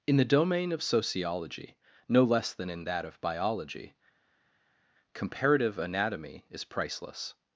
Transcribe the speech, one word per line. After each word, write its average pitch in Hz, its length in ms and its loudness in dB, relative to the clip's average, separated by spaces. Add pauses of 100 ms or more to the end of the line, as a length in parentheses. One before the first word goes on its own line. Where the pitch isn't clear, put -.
In 139 100 6
the 131 80 6
domain 175 460 4
of 160 100 -4
sociology, 87 920 -2 (340)
no 123 140 8
less 117 300 2
than 90 180 -6
in 85 140 -8
that 87 200 -4
of - 160 -14
biology," 85 720 -4 (1200)
comparative 127 640 0
anatomy" 87 760 -4
is - 120 -12
priceless. - 720 -8 (200)